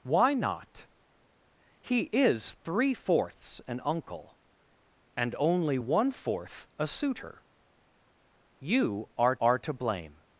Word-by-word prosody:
Why 165 - +5
not? 265 - -4 0.9
He 245 -2 +1
is 235 - +4
three 250 +11 0
fourths - - -1
an 120 +1 -6
uncle 155 +2 -5 0.8
and 120 0 -1
only 160 -2 +2
one 160 - +2
fourth 265 - -6
a - - -1
suitor. 280 -4 -4 1.2
You 135 - 0
are 125 +2 +4
are 120 +2 +5
to 150 - -4
blame. 90 - -5
150 Hz, 110 wpm, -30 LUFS, -, 1.2 s, Why